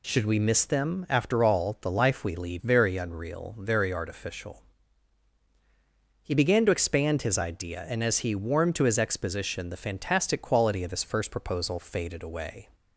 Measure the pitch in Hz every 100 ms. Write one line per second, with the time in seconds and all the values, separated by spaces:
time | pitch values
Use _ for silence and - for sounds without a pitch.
0 | - 131 107 107 107 110 - 143 147 185
1 | 180 131 - 117 113 95 92 107 95 95
2 | 127 131 101 85 87 87 117 123 104 92
3 | 87 82 82 85 87 107 98 110 95 87
4 | 82 - 87 - - - - _ _ _
5 | _ _ _ _ _ _ _ _ _ _
6 | _ _ - 143 147 214 214 175 - 143
7 | 151 147 117 95 85 87 85 85 85 117
8 | 117 110 120 101 107 147 170 170 131 110
9 | 113 - 98 98 - - 90 90 107 98
10 | - 185 - - - 123 113 98 87 90
11 | - 110 - - - 90 - 87 - 90
12 | 85 85 82 82 80 - - _ _